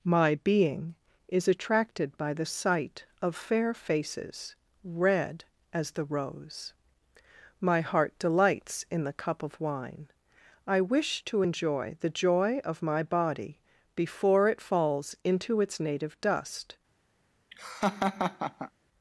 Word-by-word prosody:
My 170 Hz, -4 st, +5 dB
being 170 Hz, 0 st, +2 dB, 0.3 s
is 185 Hz, 0 st, 0 dB
attracted 190 Hz, -6 st, +1 dB
by 150 Hz, -1 st, -2 dB
the 160 Hz, +2 st, -3 dB
sight 175 Hz, +1 st, -1 dB, 0.2 s
of 175 Hz, -2 st, -1 dB
fair 230 Hz, +3 st, +1 dB
faces 165 Hz, -, -4 dB, 0.3 s
red 170 Hz, -3 st, +1 dB, 0.3 s
as 155 Hz, -4 st, -3 dB
the 160 Hz, -, -4 dB
rose. 140 Hz, -, -7 dB, 0.9 s
My 175 Hz, -3 st, +3 dB
heart 155 Hz, -2 st, +1 dB
delights 185 Hz, +3 st, +3 dB
in 170 Hz, -2 st, -2 dB
the 140 Hz, 0 st, -4 dB
cup 160 Hz, +1 st, -5 dB
of 150 Hz, +1 st, -9 dB
wine. 150 Hz, +1 st, -6 dB, 0.6 s
I 190 Hz, -1 st, +3 dB
wish 275 Hz, -, +1 dB
to 210 Hz, -4 st, +1 dB
enjoy 165 Hz, -5 st, -1 dB
the 170 Hz, -, 0 dB
joy 185 Hz, -, +3 dB
of 160 Hz, +1 st, -6 dB
my 155 Hz, -1 st, +1 dB
body 155 Hz, -, -2 dB, 0.4 s
before 195 Hz, +3 st, +4 dB
it 220 Hz, -, +1 dB
falls 150 Hz, -6 st, 0 dB
into 185 Hz, +4 st, +1 dB
its 195 Hz, -2 st, -2 dB
native 155 Hz, -1 st, -4 dB
dust. 205 Hz, -, -2 dB
170 Hz, 120 wpm, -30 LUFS, 155-190 Hz, 0.9 s, My